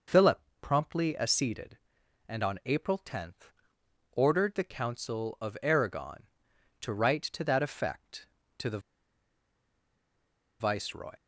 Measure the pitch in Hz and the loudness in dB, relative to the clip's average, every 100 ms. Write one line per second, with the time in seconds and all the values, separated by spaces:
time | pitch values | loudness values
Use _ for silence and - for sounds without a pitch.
0 | - 180 190 107 _ _ - 147 151 165 | 6 8 8 4 _ _ 0 0 0 -2
1 | 165 147 117 - 127 104 - - _ _ | -2 -2 0 0 0 -4 -10 -16 _ _
2 | _ _ - 110 101 98 - 147 - 190 | _ _ -10 -4 -2 -4 -2 -2 0 -4
3 | - 107 85 - - _ _ _ _ _ | -4 -8 -8 -14 -20 _ _ _ _ _
4 | _ - 135 165 202 202 185 - 120 117 | _ 2 4 4 0 -2 -6 -4 -4 -4
5 | - 113 113 - 107 104 143 156 117 - | -6 -4 -4 -4 -8 -4 2 2 2 -4
6 | 69 69 - _ _ _ _ _ - 104 | -10 -14 -20 _ _ _ _ _ -6 2
7 | 117 156 - - 147 135 143 - 90 - | 2 2 -4 -6 0 0 0 -2 -4 -6
8 | _ - - _ _ - 117 104 - _ | _ -20 -20 _ _ -8 -4 -4 -8 _
9 | _ _ _ _ _ _ _ _ _ _ | _ _ _ _ _ _ _ _ _ _
10 | _ _ _ _ _ _ 104 104 - - | _ _ _ _ _ _ -2 0 -4 -10
11 | - - | -12 -14